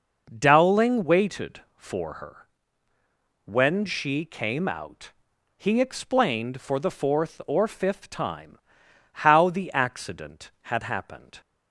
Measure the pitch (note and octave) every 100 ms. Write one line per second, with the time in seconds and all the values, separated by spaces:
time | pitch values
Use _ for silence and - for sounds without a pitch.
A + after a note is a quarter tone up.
0 | _ _ - A2+ C#3+ D3 F3+ G#3 A#3+ B3
1 | D3+ F3 G3+ - D#2+ - _ _ - G2
2 | E2 D2 D2 - _ _ _ _ _ _
3 | _ _ _ _ - A2 C3+ F#3+ G3 -
4 | C#3+ C#3 E3 - A2 C3+ F#3+ E2 D2+ -
5 | - _ _ _ _ _ G3 A3+ B3+ -
6 | - B3+ G#3 A2 A#2+ C3 - C3+ F3 -
7 | C#3 D3 D#3+ - - D3+ G#3+ - F#3+ G3+
8 | - - B2 D#2 - - _ _ _ _
9 | _ - D#3 D#3 F3+ F3 F3+ C#3 B2+ -
10 | - D#2+ D2+ D#2 - _ - A#2 A2+ G#2
11 | - - - - _ _ _